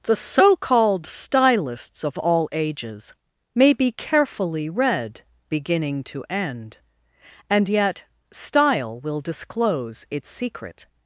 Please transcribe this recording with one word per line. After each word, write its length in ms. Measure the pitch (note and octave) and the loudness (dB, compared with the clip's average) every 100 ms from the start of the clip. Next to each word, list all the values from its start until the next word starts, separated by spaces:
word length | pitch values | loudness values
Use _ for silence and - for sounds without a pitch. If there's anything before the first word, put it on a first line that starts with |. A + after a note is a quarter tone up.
The 120 | - | 0
so 400 | A3 - - G4 | 0 2 4 4
called 500 | F#4+ - A#3+ A3 F#3+ | 4 2 4 4 0
stylists 960 | D#3+ - - C4 C4 A3+ C#3 A#2+ - - | -4 -8 0 4 4 4 0 -8 -10 -6
of 140 | D3+ F3+ | -4 -2
all 320 | E3+ E3+ D#3 | 0 0 0
ages 640 | D#3+ D#3 D3 A2+ G#2 - - _ _ _ | -2 -4 -4 -10 -10 -14 -18 _ _ _
may 200 | A#3 C#4 | 4 4
be 180 | C4 B3+ | 6 0
carefully 800 | - - D4+ D4 - F3+ D#3+ D#3 | -2 0 2 2 -2 -4 -2 -4
read 520 | F#3 C4 E3 A2+ - _ _ _ | -2 0 0 -4 -12 _ _ _
beginning 540 | D#3 C#3+ E3+ D3+ C#3 | -6 -2 -2 0 -4
to 180 | C3 C#3 - | -6 -10 -6
end, 500 | G3 F3 B2 A2 - _ _ _ _ - - _ | -6 -4 -8 -12 -18 _ _ _ _ -20 -20 _
and 200 | G#3 G3 | 2 4
yet 360 | G#3 G3+ - _ _ _ | 2 0 -2 _ _ _
style 680 | - - C#4+ D4 F#3 A#2 A#2+ | -6 2 4 4 2 -4 -8
will 220 | D3 D3+ | -6 -4
disclose 840 | C#3+ D#3+ - A3+ A#3 D#3 A#2 A2+ - | -4 -8 -8 -2 0 0 -4 -10 -8
its 180 | C#3+ - | -8 -8
secret. 600 | - A#3+ - F2+ - - _ | -6 -6 -6 -16 -16 -20 _